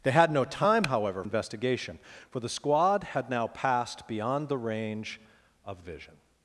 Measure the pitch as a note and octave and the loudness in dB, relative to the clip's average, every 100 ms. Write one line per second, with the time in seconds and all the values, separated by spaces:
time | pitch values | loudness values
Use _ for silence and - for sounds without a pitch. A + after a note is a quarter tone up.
0 | C#3 C#3 E3+ D3 B2 - G3 A3+ F3 A#2+ | 4 6 6 4 0 2 4 4 2 0
1 | G#2 F#2+ F#2+ G#2+ - G#2+ B2 B2 - D#2 | 0 -2 -2 -4 -4 -4 -2 -2 -4 -12
2 | - - - C3 A#2 - C#3+ D3 F#3 G3+ | -18 -20 -10 -6 -6 -4 0 4 4 2
3 | - C#3 B2 B2 A2 - C3+ B2 A#2 - | 0 -4 -2 -2 -2 0 2 2 0 -10
4 | - A2 A2+ C#3+ D3 C#3 A2+ A2 A2 G#2+ | -8 -4 0 -2 -2 -2 -2 -2 -4 -6
5 | G#2+ - - - _ _ G2+ F#2 F2 D2+ | -8 -12 -18 -20 _ _ -14 -12 -12 -14
6 | - - _ _ | -16 -20 _ _